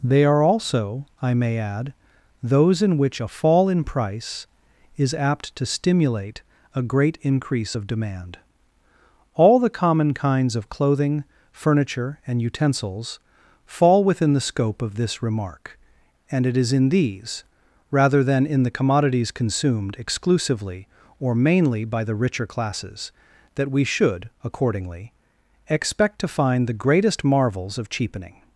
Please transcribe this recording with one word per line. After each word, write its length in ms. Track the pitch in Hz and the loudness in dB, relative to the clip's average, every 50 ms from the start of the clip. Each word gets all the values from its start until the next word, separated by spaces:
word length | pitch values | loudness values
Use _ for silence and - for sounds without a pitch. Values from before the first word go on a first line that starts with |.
| 131 | 2
They 220 | 123 135 143 147 | 4 4 4 6
are 160 | 143 147 147 | 6 4 4
also, 640 | 151 165 208 220 - - - 120 107 101 110 135 143 _ _ _ | 4 4 2 2 -2 -2 -2 -2 -2 -2 -6 -10 -10 _ _ _
I 120 | - 127 123 | -2 0 0
may 240 | 120 123 117 113 | 0 0 0 -2
add, 360 | 113 110 104 101 107 123 120 - _ _ _ _ _ _ _ _ _ | -4 -4 -6 -6 -6 -8 -10 -12 _ _ _ _ _ _ _ _ _
those 400 | - 117 135 139 156 180 190 160 | -2 2 4 4 4 4 4 2
in 160 | 214 196 175 | 2 2 2
which 240 | 143 139 135 - - | 2 2 0 -2 -6
a 80 | 120 101 | -10 -10
fall 400 | - - - 160 160 175 190 190 | -8 0 2 4 4 4 4 2
in 160 | 185 175 156 | 0 -2 -2
price 640 | - - 139 113 98 98 113 - - - - - _ _ _ _ _ _ _ _ _ - | -2 -4 -4 -4 -4 -6 -10 -10 -12 -14 -14 -16 _ _ _ _ _ _ _ _ _ -4
is 160 | - 139 127 151 | -2 -2 -2 -2
apt 420 | 143 139 139 147 - - - _ | -2 -2 -2 -2 -2 -6 -16 _
to 80 | - 131 | -8 -6
stimulate 760 | - - - - 180 180 180 156 135 117 104 98 104 - - _ _ _ _ _ _ _ | -6 -6 -2 0 2 2 4 2 2 0 -4 -8 -10 -14 -18 _ _ _ _ _ _ _
a 100 | 135 123 | -6 -4
great 340 | 113 127 139 143 156 156 - | 0 2 2 2 2 0 -2
increase 540 | - 139 135 131 - - 139 120 107 - - | -2 0 0 0 -2 -2 -4 -4 -4 -4 -6
of 140 | 117 104 | -8 -6
demand. 500 | 98 117 110 110 104 95 92 87 90 87 - _ _ _ _ _ _ _ _ _ _ _ _ _ _ _ _ _ _ _ | -6 -6 -4 -4 -6 -8 -10 -12 -14 -18 -20 _ _ _ _ _ _ _ _ _ _ _ _ _ _ _ _ _ _ _
All 260 | - 160 202 240 254 | 6 6 8 8 6
the 120 | 240 214 | 4 0
common 420 | - - 180 170 160 160 151 147 135 | 0 0 0 2 4 4 2 0 0
kinds 420 | - - 139 135 131 131 123 110 | 0 0 0 2 2 0 0 -2
of 140 | 117 107 _ | -4 -8 _
clothing, 540 | - - 143 139 143 139 143 143 147 151 143 _ _ _ _ _ | -4 0 2 2 2 2 0 0 -2 -4 -6 _ _ _ _ _
furniture, 680 | _ - - 156 147 143 139 - - 127 120 135 147 _ _ | _ -2 2 2 4 4 2 0 -4 -6 -6 -6 -8 _ _
and 140 | - 123 120 | -4 -2 -2
utensils 800 | 117 117 - - 156 147 131 - - 98 92 107 117 - - - _ _ _ _ _ _ _ _ _ | -2 -2 -2 0 0 0 0 -2 -6 -8 -8 -10 -12 -12 -14 -16 _ _ _ _ _ _ _ _ _
fall 380 | _ - - 175 170 185 202 196 | _ 0 4 6 6 6 6 4
within 300 | 196 175 - 170 147 143 | 2 0 2 2 2 2
the 80 | 139 | 2
scope 420 | - - _ - 123 110 104 - 120 | 0 -2 _ -4 -4 -4 -4 -6 -8
of 140 | 110 101 | -8 -4
this 260 | 110 120 107 - - - | -4 -6 -6 -6 -6 -4
remark; 560 | 113 110 110 104 90 - _ _ - - _ _ _ _ _ _ _ _ _ _ _ | -4 -4 -4 -6 -8 -12 _ _ -20 -20 _ _ _ _ _ _ _ _ _ _ _
and 140 | 143 131 123 | -2 0 0
it 120 | 127 123 | 2 2
is 160 | 131 127 113 135 | 0 0 2 2
in 180 | 135 131 135 | 2 2 4
these, 520 | 165 196 160 110 95 98 110 - - - - _ _ _ _ _ _ _ _ _ | 4 2 2 0 -4 -8 -12 -14 -14 -14 -14 _ _ _ _ _ _ _ _ _
rather 340 | - 139 139 139 135 143 135 | 2 2 4 4 4 4 4
than 220 | 131 139 131 131 | 4 2 2 2
in 160 | 151 151 135 | 2 2 2
the 100 | 127 120 | 2 0
commodities 600 | - - 135 135 135 147 147 139 127 123 117 - | 0 0 0 2 4 4 2 2 0 0 -2 -2
consumed 640 | - - 127 107 - - - 143 120 110 98 98 98 | -4 -4 -4 -2 -2 0 0 0 0 0 -4 -6 -10
exclusively 880 | - 113 - - - - 180 180 175 - - 135 104 104 95 90 92 98 _ _ _ - _ _ _ | -10 -8 -8 -8 -4 0 0 0 0 0 -2 -4 -4 -4 -10 -12 -14 -16 _ _ _ -20 _ _ _
or 140 | 139 127 117 | -4 0 2
mainly 520 | 117 127 156 175 185 170 139 117 107 110 | 2 4 4 4 4 4 2 2 -2 -4
by 180 | 110 113 113 110 | -4 -4 -4 -4
the 120 | 110 110 | -4 -2
richer 300 | 104 123 127 - - 120 | -2 -2 -2 -2 -4 -8
classes, 680 | - - - 113 107 98 - - 92 - - - - _ _ _ _ _ _ _ _ _ | -6 -6 -6 -6 -6 -8 -10 -12 -14 -14 -14 -16 -16 _ _ _ _ _ _ _ _ _
that 160 | - 139 143 | -6 -4 0
we 120 | 135 139 135 | 0 0 0
should, 460 | - - - 220 127 95 87 95 - _ _ - | 0 2 2 2 2 0 -2 -10 -16 _ _ -12
accordingly, 680 | 120 - - 139 120 107 98 90 90 87 85 101 120 _ _ _ _ _ _ _ _ _ _ _ - | -12 -4 -2 -2 -2 -2 -4 -8 -10 -12 -14 -16 -18 _ _ _ _ _ _ _ _ _ _ _ -4
expect 500 | 156 151 - - - - 214 208 _ - | -4 -2 -2 -6 0 0 0 0 _ -6
to 80 | - | -8
find 400 | 160 - - 143 131 127 123 123 | -6 -2 0 0 2 2 0 0
the 60 | 113 117 | -2 -4
greatest 520 | 104 - 135 147 180 196 220 - - - | -2 0 2 2 4 2 0 -2 0 0
marvels 540 | 139 139 139 131 120 95 95 92 98 104 131 | 2 2 4 2 0 -2 -6 -10 -8 -8 -10
of 100 | 110 - | -8 -8
cheapening." 460 | - - 120 104 - 101 92 87 - _ _ _ _ | -6 -6 -6 -6 -6 -12 -14 -14 -20 _ _ _ _